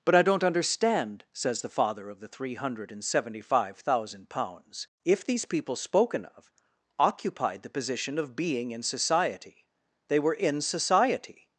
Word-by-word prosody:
'But 170 - +6
I 180 - +11
don't 195 +1 +3
understand,' 175 - +2
says - - -1
the - - -8
Father 105 -2 -1
of 105 -2 -14
the 110 - -14
three 130 +1 -8
hundred 120 -6 -6
and 105 - -13
seventy 110 +1 -1
five 100 -2 +1
thousand 105 -4 -2
pounds,' - - -7 0.2
if 195 +2 +3
these 245 -3 -1
people 315 - -3
spoken - - +2
of, - - -25 0.5
occupied - - +1
the - - -13
position 135 +2 -3
of 145 -7 -3
being 125 -8 -2
in 115 +1 -9
society - - 0 0.4
they 145 - +4
were 155 +2 +2
in 145 -1 0
society? 175 - +2
135 Hz, 165 wpm, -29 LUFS, 110-175 Hz, 0.5 s, I